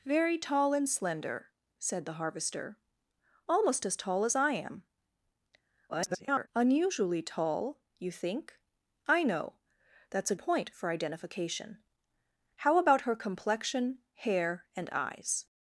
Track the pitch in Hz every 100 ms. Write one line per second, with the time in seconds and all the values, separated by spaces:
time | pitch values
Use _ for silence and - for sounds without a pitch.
0 | 269 302 330 330 - 285 285 285 277 -
1 | 185 160 127 117 - _ _ _ - 185
2 | 156 160 160 156 - 156 - 208 _ _
3 | _ _ _ _ - 359 403 262 196 -
4 | 202 185 226 262 285 214 - - _ _
5 | _ _ _ _ _ _ _ _ _ 160
6 | 185 254 - 277 - 233 247 277 370 359
7 | 185 170 160 - 160 160 226 - _ _
8 | 180 175 175 240 - - _ _ _ _
9 | - 330 294 165 - _ _ _ _ -
10 | _ 190 - 185 - 339 - - 175 165
11 | 160 160 175 - 170 - - - _ _
12 | _ _ _ _ _ - 285 339 349 269
13 | 254 226 208 185 214 220 - 262 247 262
14 | _ - 233 185 170 175 _ - 175 139
15 | 135 - - - - _